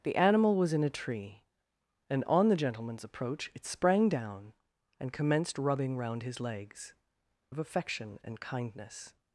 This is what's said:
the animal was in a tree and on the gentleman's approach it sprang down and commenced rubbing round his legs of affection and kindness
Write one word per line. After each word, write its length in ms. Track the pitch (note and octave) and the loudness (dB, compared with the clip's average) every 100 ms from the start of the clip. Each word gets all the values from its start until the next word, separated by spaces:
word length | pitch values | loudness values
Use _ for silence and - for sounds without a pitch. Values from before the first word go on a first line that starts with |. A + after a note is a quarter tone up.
the 120 | - | 0
animal 400 | - F#3 A3 G#3+ | 4 6 6 4
was 180 | G3 F3 | 4 2
in 100 | D#3 | 2
a 60 | D3 | 0
tree 540 | - - A2+ G2+ G2 _ _ _ _ _ _ _ | -2 -6 -6 -8 -16 _ _ _ _ _ _ _
and 140 | C#3 | -2
on 220 | - E3 A3 | 4 4 6
the 80 | |
gentleman's 480 | F3+ C#3 A2 A#2 A2+ | 4 0 -2 -8 -8
approach 480 | G#2+ - B2 D3+ - | -12 -6 -6 -4 -8
it 120 | - | -10
sprang 440 | - - F3+ G3 A3 | -12 2 4 6 4
down 440 | D3 A2 G2 G#2 _ _ _ _ _ | 2 -4 -10 -16 _ _ _ _ _
and 140 | C3 | -8
commenced 440 | - D3 D3+ E3+ - | -2 2 2 2 -2
rubbing 400 | C#3+ C#3 C3+ B2+ | 0 0 -2 -2
round 260 | A#2+ A#2 | -4 -4
his 160 | B2 A#2+ | -6 -6
legs 540 | A#2+ G#2+ G2+ - - _ _ _ _ _ _ | -6 -6 -10 -16 -18 _ _ _ _ _ _
of 100 | C#3 | -10
affection 600 | D#3 F3+ - - A2 G2+ | -4 -4 -4 -8 -10 -12
and 180 | A2+ A2 | -12 -12
kindness 760 | - C3 A#2+ G#2 G#2 - - _ _ | -6 -6 -6 -10 -14 -16 -18 _ _